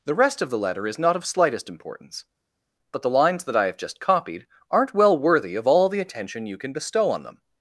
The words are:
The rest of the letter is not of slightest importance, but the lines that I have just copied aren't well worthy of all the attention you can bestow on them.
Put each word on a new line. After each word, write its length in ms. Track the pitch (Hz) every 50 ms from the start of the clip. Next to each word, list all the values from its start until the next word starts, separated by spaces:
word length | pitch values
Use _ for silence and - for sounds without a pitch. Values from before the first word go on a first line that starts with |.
| _
The 100 | 143 151
rest 260 | 196 254 277 269 -
of 80 | 170 131
the 80 | 123
letter 300 | 107 98 92 90 95 101
is 100 | 107 107
not 180 | - 165 170 175
of 120 | 185 175
slightest 420 | - - 180 175 151 120 98 -
importance, 560 | - 87 80 - 78 - - - 69 - - - _ _ _ _ _ _ _ _ _ _ _ _ _
but 120 | - 131
the 80 | - 123
lines 340 | 127 135 147 170 185 170 -
that 120 | 135 113
I 100 | 110 101
have 120 | 95 87
just 220 | - 90 85 - _
copied 480 | - - 190 170 165 - 82 90 - _ _ _ _ _
aren't 220 | - 214 262 262 -
well 220 | 196 208 208 190
worthy 380 | 143 131 165 170 143 101 90 87
of 140 | 107 117
all 200 | 127 147 180 190
the 120 | 185 202 202
attention 480 | 185 185 - 117 101 98 - 117 110
you 100 | 107 98
can 140 | 95 - 135
bestow 380 | 135 151 - - - 220 214 170
on 120 | 107 80
them. 200 | 69 60 - _ _ _ _ _